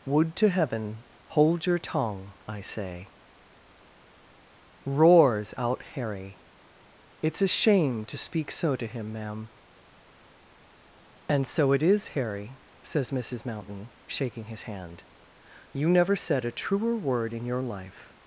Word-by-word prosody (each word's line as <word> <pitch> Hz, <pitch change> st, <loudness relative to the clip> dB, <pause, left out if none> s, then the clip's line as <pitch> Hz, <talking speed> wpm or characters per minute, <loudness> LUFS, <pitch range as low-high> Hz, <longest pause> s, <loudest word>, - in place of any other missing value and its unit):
Would 155 Hz, +4 st, +1 dB
to 215 Hz, -1 st, +6 dB
Heaven" 115 Hz, -, -2 dB, 0.2 s
"HOLD 160 Hz, +3 st, +3 dB
YOUR 175 Hz, -1 st, +3 dB
TONGUE, 100 Hz, -, -4 dB
I 105 Hz, -1 st, -8 dB
SAY" 95 Hz, -3 st, -8 dB, 1.7 s
roars 140 Hz, -7 st, +6 dB
out 125 Hz, 0 st, -1 dB
Harry. 100 Hz, -8 st, -7 dB, 0.8 s
"It's 155 Hz, +4 st, -1 dB
a 195 Hz, -, +4 dB
shame 150 Hz, -, +4 dB
to -, -, -8 dB
speak 160 Hz, -4 st, -2 dB
so 145 Hz, -6 st, 0 dB
to 115 Hz, -, -5 dB
him, 110 Hz, -2 st, -8 dB
ma'am." 110 Hz, 0 st, -8 dB, 1.8 s
"And 140 Hz, -2 st, +2 dB
so 140 Hz, 0 st, +2 dB
it 140 Hz, +3 st, +2 dB
is, 200 Hz, +1 st, +3 dB
Harry," 115 Hz, 0 st, -5 dB, 0.2 s
says 140 Hz, -6 st, -2 dB
Missus 125 Hz, -2 st, -4 dB
Mountain, 105 Hz, -2 st, -9 dB, 0.2 s
shaking 120 Hz, -5 st, -4 dB
his 110 Hz, 0 st, -10 dB
hand. 90 Hz, -4 st, -11 dB, 0.7 s
"You 150 Hz, +5 st, 0 dB
never 180 Hz, +2 st, +5 dB
said 145 Hz, -10 st, 0 dB
a 120 Hz, -, -3 dB
truer 220 Hz, -, -1 dB
word 120 Hz, -, -2 dB
in 115 Hz, +1 st, -7 dB
your 125 Hz, +1 st, -3 dB
life." 95 Hz, -6 st, -10 dB
125 Hz, 130 wpm, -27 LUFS, 110-155 Hz, 1.8 s, to